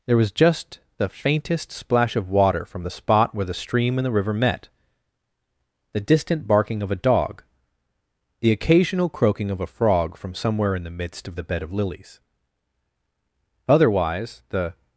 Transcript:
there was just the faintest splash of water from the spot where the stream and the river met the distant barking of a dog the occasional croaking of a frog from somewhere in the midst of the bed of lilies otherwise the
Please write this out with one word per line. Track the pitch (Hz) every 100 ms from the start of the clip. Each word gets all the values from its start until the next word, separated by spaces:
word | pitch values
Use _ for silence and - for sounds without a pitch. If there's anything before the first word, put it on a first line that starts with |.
there | - 117
was | 107
just | - 165 160 - - _ _
the | 98
faintest | - 139 151 - 165 -
splash | - - 120 120
of | - 92
water | 98 98 85
from | - 92
the | 87
spot | - - 107 117
where | 107
the | 92
stream | 90 - 120 120 127
and | 131
the |
river | 107 101
met | 107 120 - - _ _ _ _ _ _ _ _ _ _ _ _
the | 104
distant | 101 156 - 160 101
barking | 104 104 110
of | 98
a | 95
dog | 127 110 73 - _ _ _ _ _ _ _ _ _ _
the | 113
occasional | 110 - 165 180 180 175
croaking | - 113 - 101
of | 92
a | 87
frog | _ 113 90 85 85
from | 95
somewhere | 90 113 107 101 92
in |
the | 85
midst | 85 87 - -
of | 85
the |
bed | 82 85
of | 80
lilies | 101 98 85 - - _ _ _ _ _ _ _ _ _ _ _ _ _ _ -
otherwise | 151 139 98 82 87 113 - _
the | 98 87 - _